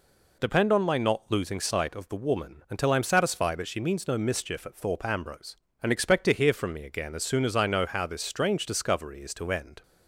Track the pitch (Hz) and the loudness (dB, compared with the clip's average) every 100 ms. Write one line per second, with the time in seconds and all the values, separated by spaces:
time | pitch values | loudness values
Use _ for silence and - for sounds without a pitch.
0 | _ _ _ _ 123 165 208 208 180 143 | _ _ _ _ 0 2 4 4 4 2
1 | 110 110 _ 107 90 95 - 98 80 101 | 4 2 _ -2 0 -4 0 0 0 -4
2 | 95 101 135 110 76 - _ 101 135 135 | -10 -6 -2 -2 -4 -16 _ -2 2 2
3 | 127 185 175 - 87 82 87 110 135 190 | 4 4 4 0 0 0 -4 -4 -2 -2
4 | - 120 110 117 - 123 - - 104 92 | 0 0 0 -2 -4 -10 -10 -6 -4 -2
5 | 113 101 78 71 - - _ _ 117 117 | -2 -4 -4 -12 -16 -20 _ _ -2 0
6 | - 185 - 139 143 131 95 78 71 82 | 4 4 4 4 2 2 -4 -6 -8 -8
7 | 78 78 - 131 127 110 104 98 90 98 | -6 -6 -2 0 2 2 2 2 0 -2
8 | 87 80 - - 170 202 - 107 - 87 | -4 -4 -6 -2 0 0 -2 -4 0 0
9 | 76 69 71 - 85 90 69 65 _ _ | -2 -12 -12 -8 -2 -2 -4 -20 _ _